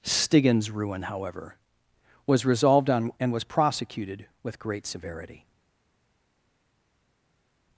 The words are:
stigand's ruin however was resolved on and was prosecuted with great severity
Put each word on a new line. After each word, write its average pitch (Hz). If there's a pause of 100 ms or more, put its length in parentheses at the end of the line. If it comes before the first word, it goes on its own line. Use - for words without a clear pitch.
stigand's 120
ruin 101
however 90 (680)
was 131
resolved 135
on 120
and 123
was 117
prosecuted 113 (160)
with 117
great 104
severity 85 (2250)